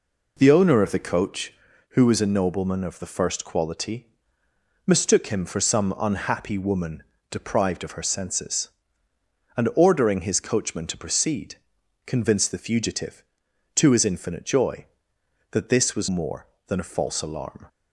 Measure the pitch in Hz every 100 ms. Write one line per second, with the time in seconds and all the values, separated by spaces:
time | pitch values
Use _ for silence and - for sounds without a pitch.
0 | _ _ _ _ 135 156 190 120 95 -
1 | - 87 98 - - _ _ _ _ -
2 | 120 104 101 101 92 95 92 95 90 -
3 | 87 - 90 - - 90 80 82 - 113
4 | _ _ _ _ _ _ _ _ - 175
5 | - 220 - 98 87 101 - 113 98 -
6 | 107 95 - 117 - 101 98 95 82 78
7 | _ _ _ - - 113 95 85 82 -
8 | - - 90 - - - - _ _ _
9 | _ _ _ _ _ - 117 - 185 156
10 | 110 95 92 90 - 110 - 85 82 -
11 | 80 - 160 139 - - _ _ _ _
12 | - 127 110 101 - 92 - 113 104 -
13 | - - _ _ _ _ _ - 151 117
14 | 107 87 - 85 - 135 95 - - _
15 | _ _ _ _ _ 110 - 123 - -
16 | 95 90 76 - - _ _ 92 - -
17 | 69 - 78 78 67 - - _ _